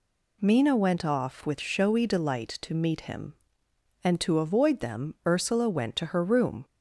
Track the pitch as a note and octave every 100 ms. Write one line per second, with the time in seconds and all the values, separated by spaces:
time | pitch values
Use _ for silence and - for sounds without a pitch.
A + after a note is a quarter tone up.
0 | _ _ _ _ G3 A#3 D4 B3 F#3+ F3
1 | D#3+ C#3+ C3 - D3+ D3 - - G3 A3+
2 | A#3 F#3 D3+ B2+ A2+ - - D#3+ E3 D#3
3 | - - G#2 - _ _ _ _ _ _
4 | F3+ E3+ - D#3+ D#3 G#3 D4+ B3+ A#2+ A2
5 | D3 - E3+ F3 - A#3 A#3+ D#3 A2+ -
6 | D#3+ F3+ F3 B3 F#3 - - _